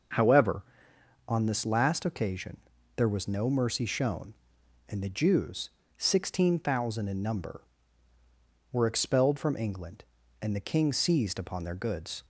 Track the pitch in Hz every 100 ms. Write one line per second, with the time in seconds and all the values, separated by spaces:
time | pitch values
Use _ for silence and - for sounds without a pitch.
0 | _ - 113 143 107 - - _ - _
1 | _ _ - 113 110 107 113 110 135 160
2 | 175 - 104 92 - - _ _ _ -
3 | 117 101 - 98 117 135 120 - 113 -
4 | 127 90 98 - _ _ _ _ - 101
5 | 98 95 170 170 80 - - _ _ _
6 | - 190 - - 180 170 147 131 120 110
7 | 101 98 107 107 82 - _ _ _ _
8 | _ _ _ _ _ _ _ 123 113 -
9 | - 131 135 143 156 127 110 92 85 92
10 | - _ _ _ 107 104 - 160 151 135
11 | - 170 101 - 87 92 85 90 117 85
12 | 85 -